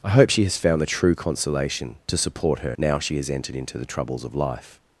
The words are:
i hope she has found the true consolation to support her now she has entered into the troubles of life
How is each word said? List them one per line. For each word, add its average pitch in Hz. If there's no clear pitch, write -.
i 101
hope 120
she 110
has 95
found 82
the 78
true 87
consolation 71
to 90
support 73
her 64
now 73
she 76
has 69
entered 65
into 65
the 60
troubles 64
of 58
life 69